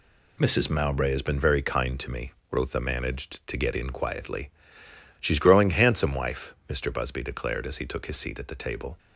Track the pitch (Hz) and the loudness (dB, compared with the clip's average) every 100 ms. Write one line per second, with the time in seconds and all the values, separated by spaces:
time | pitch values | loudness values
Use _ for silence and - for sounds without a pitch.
0 | _ _ _ - 135 - - 76 73 71 | _ _ _ 2 6 6 4 0 0 0
1 | 67 67 67 71 76 71 67 67 64 64 | 0 0 0 2 4 2 2 -2 -2 -4
2 | - 62 60 _ _ 62 64 62 64 62 | -6 -6 -10 _ _ -4 -2 -2 -4 -4
3 | 64 65 - - - 64 62 60 64 - | -4 -6 -10 -12 -8 -4 -2 -2 -6 -6
4 | - - - - 69 _ - - - - | -6 -6 -8 -8 -8 _ -20 -20 -20 -20
5 | - _ - 76 90 98 98 82 120 110 | -20 _ 0 4 8 8 6 4 4 4
6 | 76 65 62 64 - - - 67 69 60 | 0 -2 -4 -6 -14 -18 -8 -4 -4 -4
7 | 62 65 60 58 58 57 67 73 64 - | -6 -6 -8 -6 -4 -4 -4 -6 -6 -6
8 | - - - - - - - 57 65 - | -2 -2 -2 -6 -10 -8 -6 -6 -8 -12
9 | _ | _